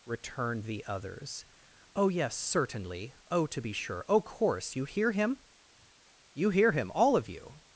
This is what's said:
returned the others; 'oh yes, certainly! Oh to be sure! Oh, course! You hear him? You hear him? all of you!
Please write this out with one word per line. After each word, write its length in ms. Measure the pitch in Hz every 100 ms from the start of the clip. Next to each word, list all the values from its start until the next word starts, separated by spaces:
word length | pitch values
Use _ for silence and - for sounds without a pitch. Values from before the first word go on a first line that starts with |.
returned 580 | 123 117 - - 120 117
the 200 | 107 107
others; 600 | - 98 98 95 147 - - - - - -
'oh 140 | - 196
yes, 260 | 175 127
certainly! 760 | - - - 131 117 90 87 113 - -
Oh 180 | 175 156
to 140 | -
be 100 | 117
sure! 340 | 101 - 90 -
Oh, 120 | 208
course! 540 | - - 208 92 -
You 100 | 131
hear 260 | 139 202 220
him? 280 | 202 214 269 - _ _ - - _ _ _ _
You 160 | 139 202
hear 220 | 185 226
him? 200 | 147 95
all 220 | 165 254
of 140 | 220 107
you! 320 | 87 - - -